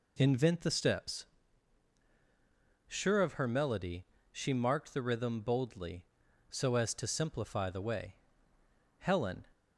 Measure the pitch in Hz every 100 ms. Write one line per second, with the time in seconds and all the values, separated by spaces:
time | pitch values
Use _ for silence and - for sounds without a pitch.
0 | _ - 135 127 160 170 170 - 135 90
1 | - - - _ _ _ _ _ _ _
2 | _ _ _ _ _ _ _ _ _ -
3 | 180 208 170 - 127 123 151 104 90 87
4 | - _ _ - - 127 120 151 - 143
5 | 123 117 120 117 107 123 127 98 85 87
6 | _ _ _ _ _ - 131 120 113 -
7 | 120 - 160 - 104 107 95 92 104 107
8 | 92 - _ _ _ _ _ _ _ _
9 | - 190 101 92 - _ _